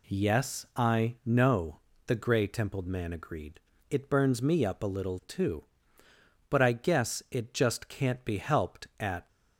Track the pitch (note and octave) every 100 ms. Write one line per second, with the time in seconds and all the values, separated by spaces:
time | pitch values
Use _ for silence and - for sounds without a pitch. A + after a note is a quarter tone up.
0 | - G2 G#2 A2+ C#3 - - - A#2+ A2+
1 | A2+ A#2+ A#2 A#2+ B2+ G#2+ D#2+ - _ _
2 | - A#2 A#2+ A2+ G2+ - G#2 G2 F2 F#2
3 | E2+ E2+ - D#2+ D2+ - _ _ _ C#3
4 | - C#3 C3+ A#2+ C3+ E3+ G#2 - G#2 F#2+
5 | F#2 F#2 - - F3+ D#2 - _ _ _
6 | _ _ _ _ _ C#3+ B2 A#2 - D#3+
7 | A2+ - - B2+ A2+ - B2 - - -
8 | C3 B2+ - G2+ - D3 F2+ - - _
9 | G#2 F2 _ _ _